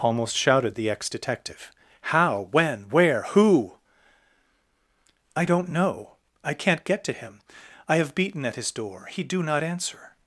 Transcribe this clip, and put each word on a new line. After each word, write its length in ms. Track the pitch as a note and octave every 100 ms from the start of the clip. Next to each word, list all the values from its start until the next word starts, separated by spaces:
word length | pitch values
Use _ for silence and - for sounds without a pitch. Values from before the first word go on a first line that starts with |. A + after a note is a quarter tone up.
almost 320 | A#2+ A#2 A2+
shouted 400 | - - C3 A#2
the 140 | A2 A2
ex 200 | G#2 -
detective. 640 | A2+ - A#2+ - - - _ _ _
"How? 460 | - D#3+ E3+ G2+ F#2
When? 380 | C#3+ E3 A2+ G2+
Where? 320 | C#3 F3 A#2+ -
Who?" 440 | G3 G#3+ E3 G2 - _ _ _ _ _ _ _ _ _ _ _ _ _ _ _ -
"I 100 | F3
don't 240 | F3 F3+
know. 460 | D#3+ F#3+ F#2+ G#2 _ _ _
I 100 | D3
can't 300 | D3 - E3
get 200 | - G#3
to 80 | -
him. 300 | A#2 A#2 G#2 _ - - - -
I 100 | D#3+
have 180 | D3+ -
beaten 300 | G3 E3 B2+
at 100 | B2
his 160 | A2
door. 360 | - G#2+ F#2 -
He 140 | -
do 180 | C#3+ F#3
not 200 | D#3 D3+
answer." 500 | D#3+ F3 - - - _